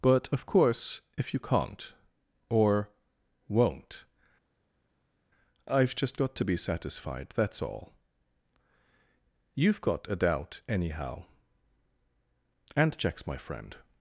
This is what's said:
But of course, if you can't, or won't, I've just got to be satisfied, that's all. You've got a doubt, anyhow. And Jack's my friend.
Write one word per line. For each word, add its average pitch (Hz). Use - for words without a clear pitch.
But 131
of 131
course, -
if -
you 139
can't, -
or 104
won't, 101
I've 131
just -
got 135
to -
be 92
satisfied, 69
that's -
all. 53
You've 185
got -
a 101
doubt, 85
anyhow. 80
And 151
Jack's -
my 67
friend. -